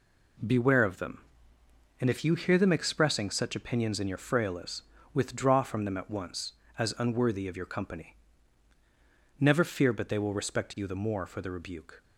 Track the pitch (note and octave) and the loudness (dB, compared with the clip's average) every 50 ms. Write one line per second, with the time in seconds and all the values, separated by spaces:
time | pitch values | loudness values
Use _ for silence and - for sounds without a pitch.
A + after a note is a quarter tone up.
0 | _ _ _ _ _ _ _ - A2+ G#2 B2+ B2 A#2+ C3+ C3+ B2+ A2+ G2 F2 - | _ _ _ _ _ _ _ -8 -2 2 2 4 6 6 6 6 6 4 2 -4
1 | F2+ C#2 - - - - _ _ - - - _ _ _ _ _ _ _ _ _ | -8 -8 -8 -14 -18 -20 _ _ -20 -20 -20 _ _ _ _ _ _ _ _ _
2 | B2+ B2+ A#2 - - D3+ E3+ E3 - - F3+ F3+ G3+ F#3+ E3+ - - - - - | 0 0 0 2 2 0 0 2 4 4 4 6 6 6 4 2 0 -4 2 2
3 | D#3 C#3+ - - G#2 F#2+ - - B2 A2+ - G#2+ - - B2+ A#2 A2+ A2 G#2 G2 | 2 2 2 -2 -2 -4 -2 -2 -2 -2 -4 -8 -6 -2 0 0 0 0 -2 -2
4 | G2+ G2 F#2 - - - C3+ A#2+ A2 G2 F2 F2 F2 - - - - - - - | -4 -4 -4 -8 -4 0 0 0 0 0 -4 -6 -10 -12 -12 -14 -14 -18 -20 -20
5 | - _ - C#3 B2 - B2+ A#2+ C3 C3+ C3 C3+ C3 - - G#2+ G#2 G2+ G2 F#2 | -20 _ -2 -2 -2 -2 -4 0 4 4 4 4 2 0 -4 -4 -2 -2 -4 -6
6 | - - G#2+ G2+ F2+ E2+ - - - - _ _ _ - - - A#2 A2 - - | -6 -6 -6 -6 -6 -6 -8 -10 -10 -10 _ _ _ -18 -4 -4 -4 -4 -2 -2
7 | A#2+ A#2+ A2+ A#2 B2 A#2+ G2+ G2 F#2+ F#2+ F2 F#2 F2+ - - G#2 G2 - - E2 | -2 -2 0 2 0 0 0 -2 -6 -6 -6 -8 -10 -6 -6 -8 -6 -6 -10 -14
8 | - - - _ _ _ _ _ _ _ _ _ _ _ _ _ _ _ _ _ | -14 -16 -20 _ _ _ _ _ _ _ _ _ _ _ _ _ _ _ _ _
9 | _ _ _ _ _ _ _ - C#3 C#3+ D3 D#3 E3+ - - - D3 B2+ A2+ G2+ | _ _ _ _ _ _ _ 2 4 4 4 4 2 -2 2 2 2 2 2 0
10 | G2+ - G#2+ G#2 G#2 G#2 G2 G2+ - - _ A#2 G2+ - - G#2+ G2 F#2 F#2 F#2+ | -4 -2 -2 -2 -2 -2 -2 -4 -4 -2 _ -4 -4 -4 -8 -8 -6 -6 -4 -4
11 | G2+ A2 G#2+ G2 F2 - - G2+ F2 F#2 F2+ F2+ E2 F2+ F2 D#2 D2 - - - | -4 -2 -2 -4 -6 -8 -10 -8 -8 -8 -8 -8 -10 -10 -12 -12 -14 -18 -20 -20
12 | _ _ _ | _ _ _